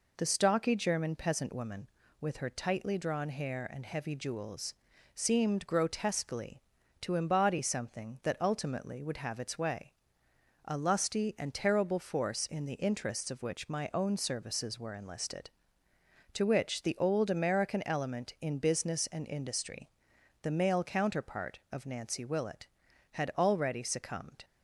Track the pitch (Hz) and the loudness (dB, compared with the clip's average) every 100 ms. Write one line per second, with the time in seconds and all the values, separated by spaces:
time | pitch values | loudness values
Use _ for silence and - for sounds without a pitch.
0 | _ - 170 - 196 220 240 226 180 165 | _ -4 0 6 6 6 4 4 4 2
1 | 160 156 175 156 135 123 117 98 - _ | 2 0 0 0 -2 -4 -6 -8 -12 _
2 | _ _ 151 - 131 - 185 190 - 196 | _ _ -6 -2 -6 -2 0 0 0 -2
3 | 165 151 147 139 139 127 123 139 123 160 | 0 -2 -2 -4 -4 -4 -6 -8 -6 -6
4 | 151 143 139 113 104 98 - - _ - | -4 -4 -4 -4 -6 -6 -8 -10 _ -20
5 | - - - 233 220 202 - 165 160 - | -20 -2 4 4 4 2 2 2 2 2
6 | 214 - - 120 107 - _ _ _ _ | 0 0 -4 -6 -8 -14 _ _ _ _
7 | - 175 165 185 202 175 - 131 120 - | 0 0 4 6 6 4 0 -2 -4 -8
8 | 110 127 156 - 185 214 147 127 - 123 | -10 -4 -2 2 2 2 -2 -4 -6 -6
9 | 147 151 135 113 123 - 160 120 - _ | -6 -4 -4 -6 -6 -2 -2 -2 -8 _
10 | _ _ _ _ _ _ - 147 156 196 | _ _ _ _ _ _ -6 0 2 2
11 | - 214 214 - 143 - 202 208 185 180 | 2 0 -2 -2 -6 0 4 4 2 -2
12 | - 151 107 110 - 156 143 131 196 208 | 0 0 0 -2 -4 -4 -4 0 0 2
13 | 110 - - 127 117 104 - 151 147 175 | -2 -4 -6 -4 -4 -6 -6 -4 -2 0
14 | 196 202 - 123 117 - 117 120 113 101 | 0 0 0 -2 -2 -4 -4 -6 -6 -8
15 | 98 87 - - - _ _ _ _ _ | -8 -6 -6 -6 -12 _ _ _ _ _
16 | _ - - - 202 214 - - 170 - | _ -20 -16 0 4 4 4 0 -2 2
17 | 180 202 208 170 170 196 196 208 - 151 | 4 4 4 2 4 2 2 0 0 0
18 | 135 123 123 - 160 143 156 165 170 165 | 0 -4 -8 -6 -2 2 2 2 0 -2
19 | - 160 147 147 127 - - - - _ | -2 -4 -4 -4 -4 -4 -6 -12 -16 _
20 | _ _ _ _ 147 156 185 180 175 190 | _ _ _ _ 0 2 4 4 2 2
21 | 208 170 - 104 90 - _ 135 135 123 | 2 0 -4 -6 -6 -8 _ -8 -6 -8
22 | 113 - 123 156 113 - - _ _ _ | -6 -6 -2 -2 -2 -8 -18 _ _ _
23 | _ - 147 - 185 196 139 120 123 127 | _ -4 -2 4 4 4 2 -2 -4 -4
24 | - 92 - - - _ | -4 -8 -8 -18 -20 _